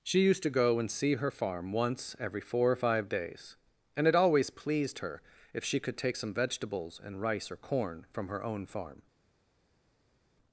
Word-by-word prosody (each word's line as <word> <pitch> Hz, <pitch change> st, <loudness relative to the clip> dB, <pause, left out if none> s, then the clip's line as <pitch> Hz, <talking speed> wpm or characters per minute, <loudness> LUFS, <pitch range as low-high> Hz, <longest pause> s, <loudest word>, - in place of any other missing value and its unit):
She 185 Hz, 0 st, +4 dB
used 190 Hz, 0 st, +5 dB
to 155 Hz, -, +2 dB
go 120 Hz, -4 st, +4 dB
and 115 Hz, -2 st, -2 dB
see 140 Hz, +6 st, +2 dB
her 140 Hz, 0 st, -1 dB
farm 90 Hz, -4 st, -4 dB
once 120 Hz, +4 st, -1 dB
every 100 Hz, -, -4 dB
four 120 Hz, +3 st, +3 dB
or -, -, +3 dB
five 115 Hz, -4 st, +1 dB
days, -, -, -5 dB, 0.4 s
and 150 Hz, +3 st, +3 dB
it 160 Hz, -, +7 dB
always 170 Hz, -7 st, +6 dB
pleased 150 Hz, -2 st, -2 dB
her -, -, -7 dB, 0.3 s
if -, -, -5 dB
she -, -, +1 dB
could -, -, -6 dB
take 125 Hz, -1 st, -1 dB
some 110 Hz, -4 st, -5 dB
vegetables 100 Hz, -8 st, -3 dB
and 100 Hz, -1 st, -10 dB
rice 110 Hz, -2 st, -2 dB
or -, -, -8 dB
corn 105 Hz, -, -3 dB
from 105 Hz, -5 st, -6 dB
her 100 Hz, 0 st, -5 dB
own 110 Hz, -4 st, -5 dB
farm. -, -, -10 dB
120 Hz, 190 wpm, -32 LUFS, 100-140 Hz, 0.4 s, it